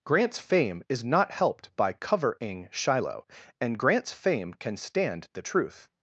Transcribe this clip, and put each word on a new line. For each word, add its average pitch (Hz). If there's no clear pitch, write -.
Grant's 233
fame 104
is 120
not 156
helped -
by 95
cover 151
ing 92
Shiloh; 90
and 117
Grant's 160
fame 101
can 107
stand 110
the 92
truth. -